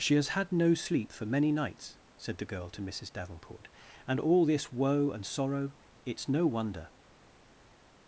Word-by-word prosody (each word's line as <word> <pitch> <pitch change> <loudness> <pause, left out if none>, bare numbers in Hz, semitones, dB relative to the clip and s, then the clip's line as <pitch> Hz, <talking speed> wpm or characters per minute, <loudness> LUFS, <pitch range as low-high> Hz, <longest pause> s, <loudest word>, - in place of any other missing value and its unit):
"She 145 - +5
has 145 -1 +3
had 195 -1 -1
no 170 -1 +5
sleep 160 -8 -1
for 110 - -8
many 145 +6 +3
nights," 150 -3 -3 0.2
said - - -7
the - - -7
girl 90 -2 -7
to - - -11
Missus 95 -1 -7
Davenport, 85 -2 -12 0.4
"and 130 +1 +1
all 170 +1 +6
this 150 -4 +1
woe 140 +3 +2
and 105 -4 -8
sorrow, 140 +5 -2 0.3
it's 120 -3 -6
no 150 +5 +3
wonder." 110 - -4
140 Hz, 170 wpm, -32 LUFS, 110-155 Hz, 0.4 s, all